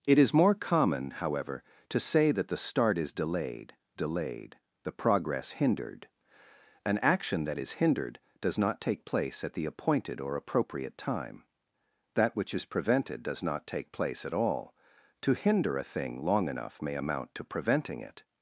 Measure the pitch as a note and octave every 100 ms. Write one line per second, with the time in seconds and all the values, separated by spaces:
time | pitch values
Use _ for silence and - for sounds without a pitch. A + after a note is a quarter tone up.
0 | - C#3 B2+ D3+ F#3 G3+ - E3 A#2+ C#2
1 | C2+ - E2 D2 C#2 C2+ _ _ _ A#2+
2 | - D#3+ D3+ G2 F#2 F2 - - A2+ E2+
3 | D2+ - D#2+ F2 C#2 A#1 G#1+ _ _ -
4 | D#2 F2 C#2+ A#1 G#1+ - _ _ - -
5 | A#2+ G2+ D2+ C2+ - - C#3 F2 A#1 G1+
6 | - _ _ _ - - _ _ G#2 G#2
7 | C3 F3+ - F#2 D2+ C#2+ C2+ - E3 C3
8 | B1 - _ _ F#2 F#2 G2+ G#2 - G#2
9 | - A#2 C#2 - D2+ - D2+ - - D3
10 | - B1 C#2 C#2+ - B2+ - C#2+ C2 -
11 | - G#2+ A#1 G#1 _ _ _ _ _ _
12 | _ - A#2 G#2+ F#2+ F#2+ - F2+ E2 C3
13 | - B1 D#2 C#2+ F2 D2+ - D#2+ - -
14 | D#2 B1 C#2+ E2 A2+ C2 G1+ _ _ _
15 | _ _ - B2 G3+ G#3+ F#2+ C2+ C2+ -
16 | C2+ B1 D#2 G#2 E2 B1+ G#1+ - D2 C#2+
17 | D2 C#2+ B1 - - E2 G#2 C#3+ - C2
18 | G#1 - _ _